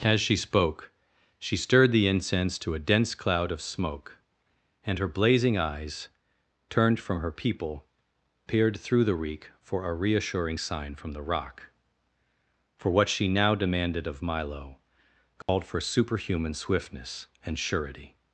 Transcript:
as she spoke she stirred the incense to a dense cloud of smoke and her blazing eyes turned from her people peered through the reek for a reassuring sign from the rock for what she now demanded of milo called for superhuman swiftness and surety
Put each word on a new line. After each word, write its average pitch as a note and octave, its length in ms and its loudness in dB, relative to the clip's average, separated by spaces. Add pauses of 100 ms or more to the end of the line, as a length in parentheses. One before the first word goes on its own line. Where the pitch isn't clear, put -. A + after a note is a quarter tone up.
as A2 160 4
she G#2+ 160 2
spoke F2 560 0 (460)
she - 180 -4
stirred B2+ 360 4
the G#2+ 160 6
incense F#2 520 0
to E2+ 140 -4
a D#2+ 60 -4
dense G#2+ 360 2
cloud F2 360 0
of D#2+ 100 -6
smoke - 560 -6 (680)
and G2 140 -2
her F#2+ 100 0
blazing A2+ 520 4
eyes D2+ 480 -4 (640)
turned A2+ 300 4
from F2+ 200 -4
her D#2+ 120 -4
people D#2 540 -4 (640)
peered A2 300 2
through A#2+ 260 2
the G#2 120 2
reek D#2 440 -6
for F#2 280 -6
a E2+ 60 -2
reassuring F2+ 640 0
sign D2 400 -6
from D#2 160 -10
the D2 100 -10
rock D2 480 -4 (1080)
for F#2 140 -2
what G2+ 180 4
she G2+ 180 0
now G2+ 260 4
demanded F2 520 -2
of D2 160 -6
milo D2 560 -6 (600)
called F#2 280 0
for E2+ 160 -4
superhuman F#2 720 0
swiftness - 720 -4 (160)
and D#2 140 -4
surety C#2+ 580 -6 (180)